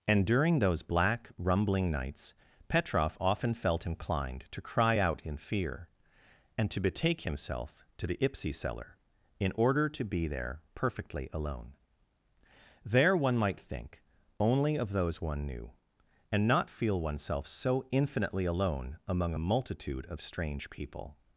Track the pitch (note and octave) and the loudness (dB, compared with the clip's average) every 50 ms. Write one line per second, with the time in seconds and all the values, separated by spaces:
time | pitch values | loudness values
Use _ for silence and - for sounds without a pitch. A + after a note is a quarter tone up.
0 | _ - G#2+ G2+ F#2+ F#2 A#2 B2+ D3+ E3+ E3+ C#3 G#2 F#2 E2+ - - - E2+ E2+ | _ 4 4 4 4 4 4 4 4 4 4 4 4 4 2 2 -2 0 2 2
1 | F2 G2+ A#2 A#2 - - - - F2 F#2 F2+ G2 G#2+ G2 G2 F#2+ F#2 F2 D#2 C2+ | 2 2 0 -2 -8 -18 -12 -4 0 2 4 4 4 4 2 2 2 2 0 0
2 | B1+ C#2 - - - - - _ - _ _ _ - _ - E3 E3 - - F#2 | -2 -4 -6 -8 -12 -12 -12 _ -20 _ _ _ -8 _ -2 -2 0 2 2 2
3 | D2+ D#2+ - - F#2 F#2 G#2 - - A#2 A2+ - - F#2 E2+ E2 - F2 E2 - | 2 2 0 0 2 2 2 2 0 -2 -2 0 2 2 2 2 0 -4 -6 -4
4 | - - F2 D2 C2+ C2 B1+ C2 - - - - - - - B2+ A2+ A2+ A2+ G#2 | -2 -2 -2 -2 -2 -4 -6 -10 -10 -10 -12 -12 -12 -4 2 2 4 4 4 4
5 | F#2+ E2+ D#2 - - D#2+ D2 D2 - - A2+ G2+ F2+ C#2+ B1 - E2+ _ _ _ | 4 2 2 0 -4 -8 -8 -8 -6 -4 -2 -2 -2 -2 -4 -8 -12 _ _ _
6 | _ _ _ _ - - - _ _ _ _ - A2 G2 - G#2 F#2 F#2 - - | _ _ _ _ -20 -20 -20 _ _ _ _ -2 -2 0 0 0 0 0 0 2
7 | - E3 E3 E3 - - D2 C#2 - - C#2 A#1+ A#1+ - - - - _ _ - | 2 2 0 0 -4 -6 -4 -4 -4 -4 -4 -6 -6 -8 -12 -20 -20 _ _ -8
8 | - E2+ F2 - C3 C3+ - - - D#2+ C2+ - - C2 A1+ A#1 A1+ - - _ | -6 -6 -2 0 0 0 0 -2 -4 -4 -4 -2 -4 -4 -4 -6 -10 -14 -18 _
9 | _ _ _ _ _ _ _ _ G2+ F#2+ - - A2+ B2+ C3+ D3 D3+ D3+ D3+ - | _ _ _ _ _ _ _ _ -2 0 2 2 2 4 4 2 0 -2 -2 -6
10 | B2 G2+ G2+ E2+ E2 D2+ C#2+ C2 B1 B1 C2 - _ _ _ - - B2 - - | -4 -2 0 -2 0 -2 -2 -4 -6 -6 -8 -10 _ _ _ -2 -2 -2 -2 -4
11 | - - - D#2 C2 - - D#2+ D2+ D2+ C2+ B1 A1 B1+ C2+ _ _ _ _ _ | -12 -8 -8 -8 -8 -6 -6 -4 -4 -4 -6 -8 -12 -16 -18 _ _ _ _ _
12 | _ _ _ _ _ _ _ _ _ _ - - - - - _ _ - G#2+ B2+ | _ _ _ _ _ _ _ _ _ _ -20 -20 -20 -20 -20 _ _ 2 4 6
13 | D3 F3+ G3 F3 C#3 B2+ B2 A#2 G#2+ G2 F#2 - - - - B1 A1+ - - - | 6 6 4 4 2 2 2 4 2 2 0 -4 -8 -10 -8 -8 -8 -12 -16 -20
14 | _ _ _ _ _ _ _ _ G#2 A2+ B2+ C#3 C#3+ D3+ D3+ C#3 B2 F#2+ G2 G2 | _ _ _ _ _ _ _ _ 2 4 4 4 2 2 0 0 -2 -2 0 0
15 | F2 E2+ D#2+ - - D#2 D2 C#2+ C#2+ C#2+ B1+ A#1 A1+ A1 - _ _ _ _ _ | 0 0 0 -2 -4 -4 -2 -2 -4 -4 -6 -8 -10 -14 -16 _ _ _ _ _
16 | _ _ _ _ _ _ - G#2 G#2 A2+ B2+ E3 - - - - B2 A2 G2 F2+ | _ _ _ _ _ _ 2 2 4 4 4 2 2 -2 -4 -2 0 0 0 0
17 | D#2+ D2+ D2 C#2+ - - D#2 C#2+ C#2+ - - - - B2+ B2+ C3 - - B2+ C3+ | 0 -2 -2 -4 -2 -2 -2 -4 -2 -4 -4 -2 0 0 0 0 -2 0 2 2
18 | C#3+ C#3 - C3 G#2 - - F#2+ F#2 F2 E2+ F2+ G2 F2+ D2 C2+ B1+ C2 D2+ - | 2 2 0 -2 -2 0 0 0 0 0 2 2 0 0 0 -2 -6 -8 -10 -10
19 | _ - F#2 F2+ F2 E2+ E2 D2+ E2 F2+ A2 C3 B2+ - - - - D#2 C2+ B1+ | _ -2 0 0 0 0 -2 -2 0 0 0 0 -2 -4 -10 -8 -6 -6 -6 -6
20 | - - D#2+ D2+ - - - - E2+ D2+ C#2+ C#2+ - - - - - - - - | -6 -8 -10 -10 -10 -10 -6 -6 -4 -4 -4 -6 -8 -12 -10 -10 -10 -10 -10 -14
21 | - - - _ _ _ _ | -14 -14 -16 _ _ _ _